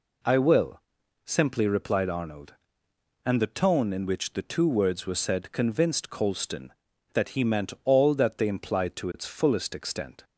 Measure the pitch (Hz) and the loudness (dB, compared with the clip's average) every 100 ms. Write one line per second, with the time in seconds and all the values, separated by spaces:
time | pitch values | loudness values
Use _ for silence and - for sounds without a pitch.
0 | _ _ - 143 139 135 78 - _ _ | _ _ 0 2 6 4 4 -8 _ _
1 | _ _ - - 147 120 104 101 - 98 | _ _ -4 0 0 2 2 0 0 0
2 | 95 87 82 73 71 _ _ _ _ _ | 0 -2 -6 -12 -18 _ _ _ _ _
3 | _ _ 127 123 107 - 190 165 107 95 | _ _ -2 0 0 0 2 2 0 -2
4 | 95 92 - - - - 170 113 95 90 | -2 -4 -4 -8 -4 0 2 4 2 0
5 | - 90 - 92 - - 117 110 170 147 | -4 -4 -2 -2 -4 -2 -2 2 0 0
6 | - - 104 92 - 73 65 _ _ _ | -6 -2 -2 -2 -6 -8 -12 _ _ _
7 | _ - 104 131 117 107 98 - - 131 | _ -4 -2 0 0 0 -2 -6 2 4
8 | 147 139 117 - 107 98 - 95 90 - | 4 2 0 0 -2 -2 -4 -2 -2 -4
9 | 92 - - - 151 104 - - - - | -8 -8 -12 0 0 0 -4 -10 -8 -8
10 | 67 - _ | -8 -14 _